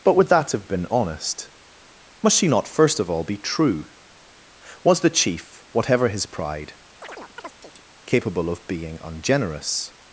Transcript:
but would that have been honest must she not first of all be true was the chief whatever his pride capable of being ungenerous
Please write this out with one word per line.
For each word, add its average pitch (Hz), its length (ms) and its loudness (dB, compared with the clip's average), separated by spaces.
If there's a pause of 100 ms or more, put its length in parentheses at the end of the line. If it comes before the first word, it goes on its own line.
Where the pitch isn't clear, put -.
but 185 120 6
would 185 120 6
that 160 240 2
have 104 160 -4
been 90 220 -4
honest 95 600 -4 (680)
must 214 160 4
she 185 120 2
not 107 180 2
first 156 320 2
of 92 100 -2
all 82 160 -2
be 101 120 -4
true 104 500 -2 (960)
was 175 180 4
the 160 100 4
chief - 600 -4
whatever 123 380 2
his 104 180 -4
pride 76 460 -8 (1300)
capable 90 440 0
of - 180 -8
being 82 340 -6
ungenerous 82 920 -4 (180)